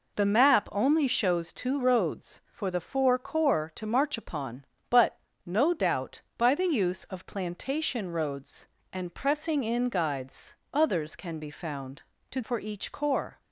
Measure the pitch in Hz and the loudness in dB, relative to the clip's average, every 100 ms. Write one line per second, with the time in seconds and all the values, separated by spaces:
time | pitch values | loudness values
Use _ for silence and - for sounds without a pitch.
0 | _ - 202 214 277 233 - 202 262 311 | _ 0 2 4 6 4 2 0 2 4
1 | 269 - 190 175 165 - 247 285 247 247 | 2 2 2 0 -2 -6 -2 2 4 4
2 | 170 120 - - _ - 196 175 - 269 | 2 -2 -12 -20 _ -4 -2 -2 -2 2
3 | 262 247 - 320 311 165 160 - 214 240 | 2 2 0 2 4 2 0 -6 0 0
4 | 294 - - 160 131 127 - _ _ 240 | 0 -2 -4 -4 -4 -8 -14 _ _ 4
5 | 196 _ _ _ - 190 320 330 180 139 | 4 _ _ _ -4 2 2 2 0 0
6 | 131 - _ - 240 294 370 269 180 185 | -4 -12 _ 0 2 2 2 2 0 -2
7 | - 180 - 202 180 170 - 302 - 240 | -8 -12 -8 -6 -6 -6 -4 -4 -2 -4
8 | 190 170 151 139 139 - - _ _ 185 | -4 -2 -2 -4 -10 -20 -20 _ _ -8
9 | 180 - 277 302 - 294 226 240 247 190 | -8 -2 -2 0 0 -2 0 0 0 0
10 | 160 139 131 - - - _ 285 311 180 | 0 -2 -6 -14 -20 -20 _ 0 2 2
11 | 151 - 175 160 151 - 160 143 131 139 | -2 -8 -6 -6 -8 -6 -6 -6 -8 -12
12 | _ _ _ 262 226 240 214 208 - - | _ _ _ -8 -4 -4 -4 -8 -8 -4
13 | 294 233 131 - _ | 0 0 -4 -12 _